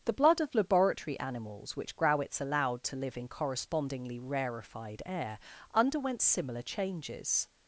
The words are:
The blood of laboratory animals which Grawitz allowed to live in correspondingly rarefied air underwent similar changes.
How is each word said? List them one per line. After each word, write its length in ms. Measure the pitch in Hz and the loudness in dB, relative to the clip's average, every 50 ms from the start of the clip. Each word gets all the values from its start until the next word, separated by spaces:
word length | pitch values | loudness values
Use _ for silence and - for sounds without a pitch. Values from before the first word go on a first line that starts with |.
| _ | _
The 80 | - 208 | -2 2
blood 280 | - 277 311 330 - | 6 8 8 8 6
of 140 | 311 - - | 2 2 2
laboratory 640 | 233 190 - 202 180 190 196 - - - 156 139 - | 2 4 6 6 6 6 6 2 -2 -4 -6 -4 -4
animals 580 | - 135 123 120 113 107 104 101 107 - - | -4 -4 -4 -4 -6 -6 -8 -10 -12 -8 -6
which 180 | 139 - - - | -6 -6 -6 -2
Grawitz 460 | - 165 151 151 143 139 - - - | 2 4 4 4 4 0 -2 -4 -6
allowed 420 | 139 139 147 147 139 127 123 123 - | -2 0 0 2 2 0 -2 -2 -4
to 100 | - - | -6 -4
live 220 | 131 135 131 - | -4 -4 -4 -4
in 100 | 123 123 | -6 -10
correspondingly 880 | 120 - - 156 135 131 127 - _ - 160 143 135 135 127 127 123 123 | -10 -4 -2 -2 -2 -2 -4 -4 _ -2 0 0 0 -4 -6 -6 -6 -8
rarefied 880 | 120 127 127 139 139 135 127 117 117 104 - - 113 110 107 107 107 - | -8 -6 -4 -2 -2 -2 -2 -4 -6 -10 -10 -12 -10 -10 -8 -10 -10 -8
air 320 | - 185 175 131 110 110 - - - - - - - - | -6 -4 -4 -4 -6 -8 -10 -14 -18 -18 -18 -20 0 2
underwent 480 | 220 240 269 269 302 254 262 247 233 | 4 4 4 2 -2 -2 -4 -2 0
similar 400 | - - - - 151 127 117 120 | 0 0 2 0 -2 -4 -4 -6
changes. 880 | 123 - - - 190 190 185 165 143 - 110 - - - - - - _ _ _ _ | -6 -6 -4 -2 -2 -2 -2 -6 -6 -8 -10 -8 -4 -2 -2 -2 -2 _ _ _ _